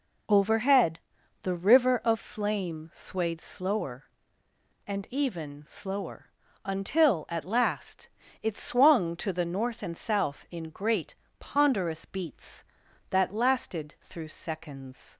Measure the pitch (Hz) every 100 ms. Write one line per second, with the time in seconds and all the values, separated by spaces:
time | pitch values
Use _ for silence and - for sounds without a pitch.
0 | _ _ - 208 196 220 247 269 170 160
1 | _ _ _ _ 190 175 185 254 247 254
2 | 240 226 - - 208 208 180 160 160 -
3 | - 185 170 165 - - 185 214 147 123
4 | _ _ _ _ _ _ _ _ - 202
5 | 190 269 277 175 147 143 147 - 190 196
6 | 160 113 - _ _ _ - 196 196 320
7 | 311 170 - 170 143 226 214 143 - -
8 | - _ - - 220 - - 240 285 262
9 | 170 170 208 175 170 185 233 226 185 165
10 | - 208 156 143 - 170 160 - 208 214
11 | - - _ _ - 285 294 220 170 160
12 | - 196 170 - - - _ _ _ _
13 | _ 185 190 208 247 262 - 170 151 -
14 | - 175 156 - - 156 - 139 131 127
15 | -